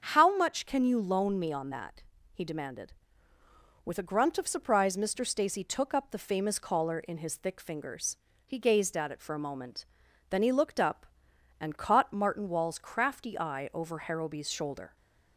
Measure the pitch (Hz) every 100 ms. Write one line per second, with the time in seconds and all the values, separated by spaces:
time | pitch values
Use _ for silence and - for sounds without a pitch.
0 | - 302 339 403 339 - - 269 254 240
1 | 185 190 202 196 165 139 135 131 95 -
2 | - - - - 165 156 139 117 95 -
3 | _ _ _ _ - - - _ - 175
4 | 185 196 294 - - 339 - 208 196 185
5 | 208 - 254 - 196 202 185 - 269 277
6 | - 208 - 190 202 196 - 170 160 160
7 | - 165 160 - 190 - - 156 143 170
8 | - - _ _ _ 262 233 214 190 170
9 | 147 - - 151 147 135 123 - - _
10 | _ _ _ 190 233 254 311 - 160 -
11 | - _ _ _ _ _ 156 - - 226
12 | - 202 202 196 202 170 165 160 - -
13 | 262 - 233 - 160 135 139 - 165 160
14 | - 165 160 151 147 - 151 139 - _
15 | _ _ _